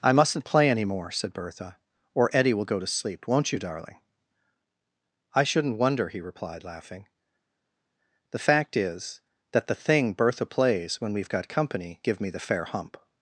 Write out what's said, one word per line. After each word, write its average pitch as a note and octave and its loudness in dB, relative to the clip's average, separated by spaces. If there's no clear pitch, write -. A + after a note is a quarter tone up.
"I B2+ 6
mustn't D3 4
play D3 6
any A2+ 2
more," F#2 -4
said - -6
Bertha, F2+ -10
"or A#2+ 4
Eddie C3 4
will G#2 0
go G2 -2
to F#2 -6
sleep - -6
won't C3+ 2
you, - -2
darling?" E2 -8
"I C#3 4
shouldn't C#3+ 0
wonder," B2 0
he G2 -10
replied, E2+ -10
laughing. F2+ -14
"The A#2+ -8
fact D3+ 2
is F#2 -4
that - 2
the - -2
thing C#3 2
Bertha A#2 0
plays G#2 0
when G#2+ -4
we've G2+ -4
got F#2 -4
company F#2 -4
give A2 -2
me G2 -4
the F2+ -10
fair F2 -4
hump!" E2+ -8